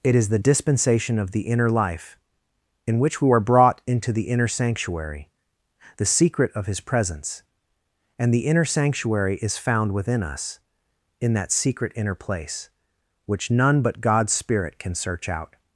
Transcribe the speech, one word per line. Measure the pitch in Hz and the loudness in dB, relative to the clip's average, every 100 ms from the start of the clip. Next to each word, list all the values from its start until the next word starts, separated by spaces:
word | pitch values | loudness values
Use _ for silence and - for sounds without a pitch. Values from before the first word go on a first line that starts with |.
It | 131 | 4
is | 120 104 | 2 2
the | 110 | 2
dispensation | 127 147 - 135 - 117 - 113 | 2 2 2 0 2 0 0 -4
of | 95 | -2
the | 104 | -4
inner | 76 120 117 | -2 0 2
life, | 113 98 82 - - _ _ _ _ _ _ - | 2 -2 -4 -14 -20 _ _ _ _ _ _ -2
in | 113 | 0
which | 147 - | 0 2
we | 135 | 4
are | 120 | 4
brought | 104 123 127 - | 6 6 6 4
into | - 120 123 | -4 -2 0
the | 110 98 | -2 0
inner | 120 117 | 0 0
sanctuary, | - 120 110 - 82 78 73 76 _ _ _ _ _ - - | 0 -2 -2 -4 -6 -6 -10 -14 _ _ _ _ _ -20 -4
the | |
secret | 104 - 165 - 131 | -2 2 2 2 -2
of | 110 98 | -2 -4
His | 95 | -6
presence, | - 123 90 76 - - _ _ _ _ _ _ _ - | -2 -2 0 -6 -10 -14 _ _ _ _ _ _ _ -2
and | 120 | 2
the | 120 | 2
inner | 131 165 | 2 2
sanctuary | 160 156 143 139 117 107 98 95 | 2 0 0 -2 -2 0 0 -2
is | 107 - | -4 -4
found | - 113 107 | -2 0 0
within | 101 95 120 | -2 -2 -2
us, | 85 69 - - _ _ _ _ _ _ | -4 -6 -10 -14 _ _ _ _ _ _
in | 120 | -2
that | 110 92 | 0 -2
secret | - 135 123 113 | -2 -2 -2 -6
inner | - 104 | -4 -4
place | 92 - 92 73 - - _ _ _ _ _ | -4 -6 -8 -8 -12 -14 _ _ _ _ _
which | - 101 - | -6 -6 0
none | 120 135 147 | 2 4 4
but | 120 - | 0 0
God's | 117 110 110 | 2 2 2
Spirit | - - 107 82 _ | -4 -2 -2 -2 _
can | 92 | -8
search | 85 - 87 - | -6 -6 -6 -6
out. | 82 80 _ _ | -6 -8 _ _